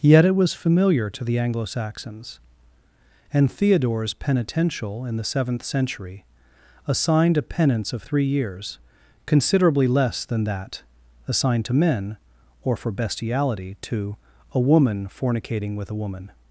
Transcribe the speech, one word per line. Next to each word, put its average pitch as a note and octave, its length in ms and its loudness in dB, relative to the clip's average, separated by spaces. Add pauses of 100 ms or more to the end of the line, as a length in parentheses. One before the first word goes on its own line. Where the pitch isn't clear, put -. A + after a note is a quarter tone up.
Yet D#3 240 8
it F#3+ 100 2
was F#3+ 200 2
familiar E3+ 560 2
to - 120 -10
the A#2 140 -2
Anglo A#2 280 -2
Saxons, A2 760 -10 (920)
and C#3+ 200 4
Theodore's B2 640 0
Penitential B2+ 920 -4
in A#2 140 -6
the A2 60 -6
seventh B2 380 -4
century G2 640 -6 (640)
assigned D#3+ 480 2
a D3 60 0
penance B2+ 500 0
of A#2 120 -8
three C#3+ 240 -2
years A#2 520 -4 (480)
(considerably D3 600 4
less B2+ 360 0
than A2+ 200 -2
that G2 400 -6 (440)
assigned A#2+ 380 0
to B2 80 -4
men, A#2 440 0 (440)
or A#2+ 160 0
for A#2 140 -6
bestiality) A2 880 -4
to G2+ 360 -6 (360)
"a C3 60 0
woman B2 520 4
fornicating A2 640 -4
with G#2 140 -8
a G#2+ 60 -6
woman." G2 360 -8 (200)